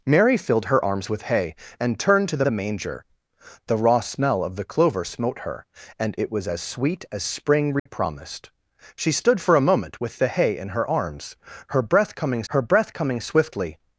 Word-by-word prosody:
Mary 210 - +6
filled 115 - 0
her 135 -1 +3
arms 100 0 -2
with 105 0 -3
hay, - - 0 0.3
and 120 -2 -1
turned 200 0 +4
to 160 - -2
the 135 -2 +1
the 140 +1 +3
manger. 105 -4 -5 0.6
The 115 - +1
raw 115 +2 +4
smell 135 -5 -1
of 90 - -6
the 100 - -5
clover - - +2
smote - - -4
her, - - -8 0.3
and 110 -1 -2
it - - -3
was 105 -3 -4
as 85 -2 -4
sweet 140 - -3
as 100 -5 -5
Spring 145 - +1
repromised. 95 - -5 0.5
She 160 - 0
stood 230 - +3
for 170 -2 +6
a - - +7
moment 135 - +1
with - - -7
the - - +3
hay - - +1
in - - -8
her - - -2
arms, 70 -1 -4 0.3
her 135 - +2
breath 200 - +3
coming 125 -8 -3
her 140 - +2
breath 195 - +3
coming 130 -8 -3
swiftly.... 115 - -1
120 Hz, 195 wpm, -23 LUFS, 105-150 Hz, 0.6 s, a